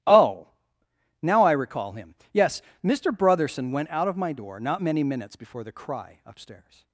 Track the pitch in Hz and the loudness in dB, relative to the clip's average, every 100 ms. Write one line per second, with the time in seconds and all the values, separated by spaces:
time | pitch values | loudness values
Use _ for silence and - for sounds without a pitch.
0 | - 214 131 92 - _ _ _ _ _ | 8 6 6 0 -16 _ _ _ _ _
1 | _ _ 160 214 185 143 127 120 101 107 | _ _ 0 4 4 4 -2 -6 -6 -8
2 | 80 _ _ 208 175 - _ _ 185 285 | -16 _ _ 0 0 -2 _ _ -4 -2
3 | 370 214 190 180 143 - 127 139 156 160 | -4 0 2 2 -2 -6 -6 -6 -6 -4
4 | 190 185 175 135 101 98 123 180 175 156 | -4 -4 -6 -8 -12 -8 -6 -4 -2 -2
5 | 143 131 101 - 117 123 110 - - 127 | -2 -4 -10 -16 -16 -14 -14 -14 -12 -12
6 | 85 82 - 107 - 95 _ _ _ | -12 -20 -20 -20 -20 -20 _ _ _